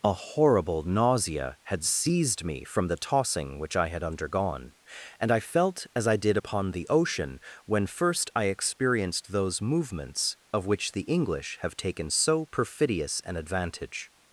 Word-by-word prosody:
A 105 -1 +4
horrible 145 - +3
nausea 90 - +1
had 95 -6 -4
seized 150 - +3
me 75 -7 -6
from 90 - -1
the 85 - 0
tossing 85 - 0
which 80 - -6
I 85 - +3
had 85 +1 -7
undergone, 80 -4 -3 0.5
and 115 - 0
I 115 -1 +5
felt 175 - +1
as 120 -2 0
I 110 -1 +5
did 105 +1 +2
upon 100 -2 -2
the 90 -2 -7
ocean 95 - +1 0.2
when 105 -2 +1
first 175 - +1
I 115 - +1
experienced 100 -2 0
those 95 -2 0
movements 115 - -1 0.2
of 105 -3 -1
which 105 0 0
the - - -3
English - - -2
have - - -4
taken 80 -3 -5
so 155 - +4
perfidious - - -1
an 90 - -7
advantage. 85 +2 -6
100 Hz, 160 wpm, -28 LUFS, 85-120 Hz, 0.5 s, I